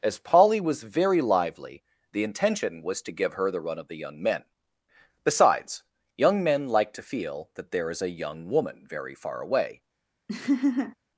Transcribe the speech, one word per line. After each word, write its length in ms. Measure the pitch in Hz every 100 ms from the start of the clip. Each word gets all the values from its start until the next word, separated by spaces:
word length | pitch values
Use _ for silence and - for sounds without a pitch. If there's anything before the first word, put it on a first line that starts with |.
As 160 | 110 -
Polly 400 | - 170 208 220
was 240 | 165 123
very 380 | 113 147 190 180
lively 640 | 120 95 85 78 67 71 _ _ _
the 120 | 104
intention 580 | 107 104 208 208 104 82
was 180 | 80 98
to 80 | -
give 220 | 82 92
her 180 | - 95
the 100 | 90
run 180 | 80 80
of 80 | 76
the 80 |
young 260 | 80 73 76
men. 220 | 104 90 - _ _ _ _ _ _ _
Besides, 600 | - - 156 73 - - _ _ _ -
young 260 | 151 202
men 240 | 170 143 139
like 260 | 110 107
to 80 | -
feel 520 | - 127 80 71 80
that 160 | - -
there 200 | 90 82
is 100 | 82
a 100 | 92
young 380 | 82 76 78 85
woman 380 | 143 101 - -
very 260 | 78 67
far 280 | 67 - 62
away. 420 | 78 127 73 57 _ _ _ _ - 202 - 262 277 247 220 - _